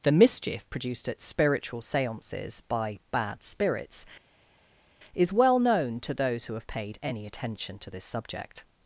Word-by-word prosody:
The 145 - +4
mischief 230 - +6
produced 125 -3 -3
at - - -5
'spiritual 140 -6 +2
seances' 120 -5 -2
by 110 -3 -4
'bad - - -3
spirits' - - +2 1.1
is 180 +1 +3
well 255 +3 +6
known 165 - +2
to 145 - -4
those 130 -4 -1
who 115 - -7
have 110 +1 -10
paid 105 -1 -8
any 110 -4 -5
attention 105 -2 -7
to - - -11
this 95 0 -8
subject. - - -4
125 Hz, 150 wpm, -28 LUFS, 110-150 Hz, 1.1 s, mischief